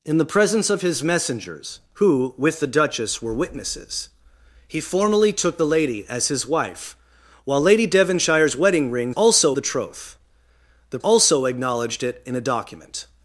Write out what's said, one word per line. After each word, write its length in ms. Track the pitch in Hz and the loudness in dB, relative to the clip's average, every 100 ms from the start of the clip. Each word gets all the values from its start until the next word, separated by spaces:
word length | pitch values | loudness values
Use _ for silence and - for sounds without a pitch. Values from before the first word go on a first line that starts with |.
In 140 | - 160 | 0 0
the 80 | |
presence 460 | 156 202 208 220 196 | 2 2 2 2 0
of 100 | 202 | 0
his 220 | 180 139 | 0 -2
messengers, 760 | 151 170 - 117 90 76 - - _ | -2 -2 -2 -6 -8 -14 -16 -18 _
who, 400 | - 202 139 131 | 0 2 4 0
with 240 | - 151 160 | 0 -2 0
the 60 | |
duchess, 560 | 139 139 147 - 110 - | -2 0 0 -2 -6 -6
were 140 | 117 | -6
witnesses, 720 | 113 175 135 - - - - - _ - _ _ _ _ | -4 -6 -6 -10 -10 -10 -12 -12 _ -20 _ _ _ _
he 140 | 156 | -8
formally 500 | - 185 208 214 214 | -4 0 2 4 2
took 280 | 196 175 - | 2 -2 0
the 80 | 151 | 0
lady 400 | 160 147 107 95 | 2 0 -4 -8
as 200 | 123 - | -8 -4
his 180 | 135 120 | -4 -2
wife, 500 | 156 110 87 - - _ _ _ - | -2 -2 -8 -18 -20 _ _ _ -14
while 160 | - 139 | -2 2
Lady 260 | 160 220 220 | 4 4 4
Devonshire's 720 | 185 180 185 - 160 156 123 | 4 4 2 2 4 2 2
wedding 340 | 190 175 131 | 2 2 0
ring 240 | 123 120 | -2 -4
also 480 | 123 226 - 151 | 2 4 4 2
the 80 | 135 | 0
troth. 540 | - 135 87 - - - _ _ _ _ _ _ _ | -4 -6 -6 -12 -20 -20 _ _ _ _ _ _ _
The 80 | 123 | -4
also 480 | 185 220 - 147 | 2 4 4 2
acknowledged 580 | 131 123 127 120 117 - | 0 -2 -2 -2 -4 -4
it 180 | 127 - | -6 -6
in 100 | - | -8
a 60 | 123 | -4
document. 680 | 120 120 - 85 - - - _ | -2 -2 -4 -16 -14 -14 -16 _